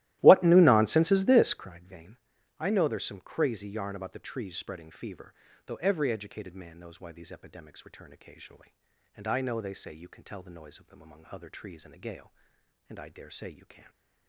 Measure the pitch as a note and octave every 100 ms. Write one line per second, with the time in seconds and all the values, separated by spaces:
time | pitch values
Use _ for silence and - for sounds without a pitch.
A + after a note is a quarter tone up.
0 | _ _ D3 F#3 E3+ F3 D#3+ A2 G#2+ D#3+
1 | E3 F#3+ G3 B3+ - - F#2+ F2 F2+ F2+
2 | E2+ B2 _ _ _ _ E3 G#3+ D3+ G#2+
3 | - G2 - - D3 G#2+ G2+ G#2+ G2+ G2
4 | F#2 - - C#3 G2 E2+ - F2 D#2+ -
5 | A2 F2+ - _ _ _ - A#2 F#3 F3
6 | C#3 G#2+ G#2 - F2+ F#2 E2+ E2 F2 E2+
7 | F2 D#2+ E2+ F2+ E2 E2+ D#2 - - -
8 | D#2+ C#2+ - - - - - _ _ _
9 | _ - G#2 B2+ C3 A2+ G2 G2 F#2 D#2+
10 | F2 - - G2+ F2+ E2+ D#2 - _ E2
11 | D#2+ D#2 D#2+ F#2 E2 - G#2 E2 D#2 D#2+
12 | A2 F2+ - _ _ _ _ _ _ G2+
13 | D#2 - C#2+ - G2+ C#2+ - - - _
14 | _ _